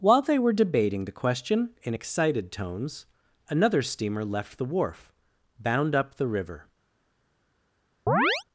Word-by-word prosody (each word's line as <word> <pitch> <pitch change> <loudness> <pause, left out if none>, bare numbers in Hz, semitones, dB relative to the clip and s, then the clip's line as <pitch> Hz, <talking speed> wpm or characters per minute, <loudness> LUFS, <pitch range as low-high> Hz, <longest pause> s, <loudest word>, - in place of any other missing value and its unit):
While 230 +8 +7
they 290 0 +3
were 240 -1 +4
debating 105 - +2
the 100 - -9
question 215 - -1
in 120 - -4
excited 115 - -1
tones, 105 +10 -7 0.4
another 165 - +4
steamer 110 -4 -3
left 105 0 -5
the 130 - -3
wharf, 175 +8 -3 0.5
bound 145 +6 +1
up 135 0 +1
the 135 - -1
river. 90 -8 -5
135 Hz, 125 wpm, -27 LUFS, -, 0.5 s, While